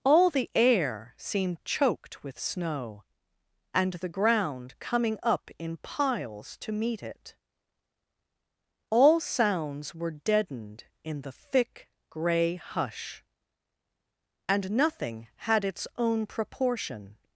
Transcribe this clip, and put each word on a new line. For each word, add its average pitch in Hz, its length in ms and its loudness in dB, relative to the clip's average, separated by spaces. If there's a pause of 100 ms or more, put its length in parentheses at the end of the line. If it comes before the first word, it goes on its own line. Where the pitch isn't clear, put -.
All 339 280 6
the 262 240 0
air 156 600 2
seemed 185 460 -2
choked - 600 -2
with 135 160 -10
snow, 135 640 -4 (720)
and 185 200 2
the 175 160 -6
ground 170 720 0
coming 233 420 0
up - 380 0
in 165 180 -4
piles 151 800 -4
to - 140 -8
meet 220 320 -2
it; - 320 -12 (1500)
all 285 300 8
sounds 160 760 -2
were 165 180 -4
deadened 143 760 -2 (180)
in 151 180 -6
the 131 100 -8
thick - 580 -2 (200)
gray 170 460 0
hush, - 680 -6 (1300)
and 190 220 0
nothing 147 560 -2 (100)
had 220 260 0
its - 240 -4 (100)
own 226 280 2
proportion. 202 920 -4 (180)